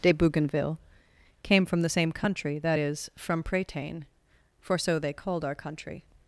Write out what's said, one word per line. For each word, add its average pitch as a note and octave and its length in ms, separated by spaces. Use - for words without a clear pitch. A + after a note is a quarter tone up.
de F3+ 100
Bougainville D#3 680
came F#3+ 220
from E3+ 160
the E3 80
same E3 220
country, D#3 480
that D#3 200
is, D3 400
from E3 260
Pretane, E3 600
for - 180
so E3+ 220
they C#3+ 140
called E3+ 320
our C#3+ 100
country. - 480